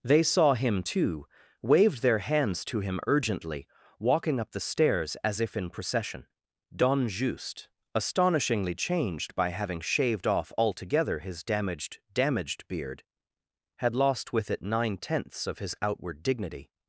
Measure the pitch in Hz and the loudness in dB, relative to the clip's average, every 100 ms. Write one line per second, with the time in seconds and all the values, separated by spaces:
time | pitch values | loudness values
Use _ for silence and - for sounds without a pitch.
0 | 117 151 160 - 156 120 127 98 90 196 | 6 6 6 6 6 6 2 2 0 0
1 | 131 78 71 _ _ _ 113 156 208 127 | 2 0 -8 _ _ _ 4 6 6 4
2 | 127 110 95 151 123 90 - 110 98 92 | 2 2 2 0 2 -2 -2 -2 -2 -2
3 | - 147 135 98 82 76 - _ - _ | 2 0 2 -4 -4 -8 -10 _ -20 _
4 | 110 156 165 131 113 101 - - 156 95 | 0 0 0 -2 -4 -6 -6 2 4 4
5 | 78 - 110 107 113 104 87 - 98 120 | -2 -4 -4 -2 -2 -2 -6 -6 -4 -4
6 | 110 67 - _ _ _ _ 90 127 139 | -4 -12 -16 _ _ _ _ 0 2 4
7 | 120 95 127 67 - - - _ _ 110 | 0 0 -2 -2 -10 -14 -18 _ _ -4
8 | - - 180 160 - 110 92 87 - 175 | -2 2 4 2 2 0 0 -2 -2 0
9 | 113 78 - - 90 95 95 85 - - | 0 -4 -6 -2 -2 -2 -4 -4 -2 0
10 | 127 107 110 92 82 - 113 - 92 147 | 0 0 0 0 -2 0 0 0 0 0
11 | 131 80 90 87 - 104 101 82 - - | 0 -2 -4 -8 -2 -2 -2 -4 -10 -14
12 | _ - 139 120 78 - - 87 67 69 | _ 0 0 0 -4 -10 -6 -6 -6 -10
13 | _ _ _ _ _ _ _ _ 120 120 | _ _ _ _ _ _ _ _ -2 2
14 | 139 127 - 113 104 101 98 113 117 98 | 2 0 -2 -2 0 -4 -2 -2 0 -4
15 | - 156 - - - 85 95 - 104 101 | -4 -4 -4 -8 -8 -6 -8 -4 -4 -4
16 | 90 76 107 123 90 73 69 _ | -8 -4 -2 -2 -4 -8 -14 _